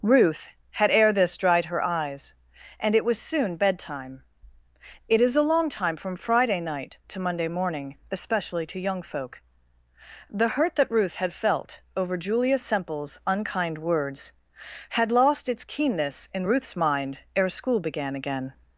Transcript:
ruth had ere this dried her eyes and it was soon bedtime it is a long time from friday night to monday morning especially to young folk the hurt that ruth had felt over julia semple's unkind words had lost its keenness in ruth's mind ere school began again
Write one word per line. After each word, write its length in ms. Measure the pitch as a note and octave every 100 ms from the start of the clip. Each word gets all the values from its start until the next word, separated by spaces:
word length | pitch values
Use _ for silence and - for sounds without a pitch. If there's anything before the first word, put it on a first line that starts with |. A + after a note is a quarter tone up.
ruth 440 | G#3 C4 F3 D#3 - _ _
had 200 | - G#3
ere 220 | G#3+ G#3+
this 240 | G3 F3 -
dried 300 | F#3 F3 E3+
her 160 | E3+
eyes 500 | F3 E3+ D3 C#3 - _ _ - - -
and 160 | G#3+ G#3+
it 80 |
was 160 | G3 A3
soon 380 | - D#4+ G#3+ E3+
bedtime 680 | G3+ F#3+ - C#3+ C3 C3 _ _ - - _ _ - - -
it 100 | A3
is 160 | B3 C#4
a 60 |
long 260 | D4+ E4 D#4+
time 300 | - F3+ D#3+
from 180 | F#3+ F3+
friday 460 | - A#3 B3+ F#3
night 340 | E3 D3 C3 - -
to 120 | G3
monday 280 | F#3 E3+ E3
morning 500 | F3 F#3 D#3 C#3 C#3 -
especially 560 | F#3+ - A3 - F3 D#3+
to 120 | F#3
young 220 | F#3+ F#3+
folk 400 | - D3 B2+ - _ _ _ _ _ _ - - -
the 180 | G3 A3+
hurt 280 | - E4+ -
that 140 | C4+
ruth 260 | A3+ F#3 -
had 180 | F#3
felt 480 | - A3 D#3 - - _ -
over 180 | F3+ F3+
julia 420 | F3+ A#3 B3+ C4+
semple's 600 | - G#3 F3 D3+ D3 - -
unkind 520 | G3 G#3+ F#3+ E3+ D3+
words 540 | D#3+ D#3+ C#3 C#3 - _ _ - - - -
had 240 | - A3+
lost 380 | A#3+ C4+ C#4+ -
its 160 | A#3+ -
keenness 640 | - D4 F3+ C#3+ - -
in 140 | F#3+
ruth's 320 | F#3 C4 - F3+
mind 420 | D#3+ C#3+ C3+ C#3 _
ere 140 | F#3+ F#3+
school 320 | - - A#3
began 340 | D#3+ D3 C#3
again 380 | C#3 C#3 C3+ C3 - _